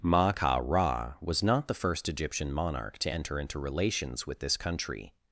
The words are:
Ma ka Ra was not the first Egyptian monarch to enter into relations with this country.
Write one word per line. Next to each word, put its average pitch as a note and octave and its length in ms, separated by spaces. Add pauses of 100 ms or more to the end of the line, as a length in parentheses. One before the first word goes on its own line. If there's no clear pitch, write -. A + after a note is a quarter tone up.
Ma F2 280
ka C2 320
Ra B1+ 580
was E2 220
not A#2+ 260
the G2 60
first - 340
Egyptian D2+ 420
monarch C#2 500
to - 140
enter D2 280
into C#2+ 180
relations C#2+ 720
with C2+ 100
this C2+ 180
country. D2 560 (200)